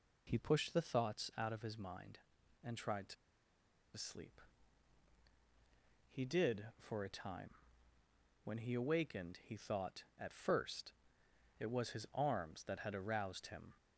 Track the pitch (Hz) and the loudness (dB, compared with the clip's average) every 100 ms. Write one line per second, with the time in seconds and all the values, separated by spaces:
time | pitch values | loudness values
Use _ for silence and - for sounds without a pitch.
0 | _ _ - 117 - 151 - 170 - 120 | _ _ 0 0 4 4 6 2 4 2
1 | 113 104 - - 110 110 113 110 95 92 | 2 -2 -6 -2 0 0 -4 -4 -6 -6
2 | 101 104 - _ - - 123 117 - 101 | -10 -16 -20 _ -20 -10 -6 -4 0 -2
3 | 98 - _ _ _ _ _ _ _ - | -4 -16 _ _ _ _ _ _ _ -8
4 | - - 147 - - - - - - - | -8 -6 -10 -12 -20 -20 -20 -20 -20 -20
5 | - - - - _ - - - - - | -20 -20 -20 -20 _ -20 -20 -20 -20 -20
6 | - - 131 175 156 101 107 - - 107 | -10 -4 2 6 6 4 -4 -12 -4 -2
7 | 98 - 104 92 98 - - - - - | -2 -4 -6 -6 -8 -14 -20 -20 -20 -20
8 | _ _ _ _ - 110 123 120 127 165 | _ _ _ _ -4 -2 0 0 4 4
9 | 156 101 87 90 - 107 - 104 92 - | 2 -2 -6 -10 -8 -10 0 0 0 -6
10 | - - 107 - - 156 - - - - | -16 -8 -8 -2 4 4 2 -6 -8 -20
11 | - _ - - - - 113 123 117 113 | -20 _ -20 -20 -20 -4 0 2 0 -4
12 | 110 - 143 110 82 - - 98 107 98 | -4 2 4 4 0 -6 -4 -2 -2 -2
13 | 95 110 98 90 - 85 82 - _ | 0 0 0 -4 -8 -10 -10 -18 _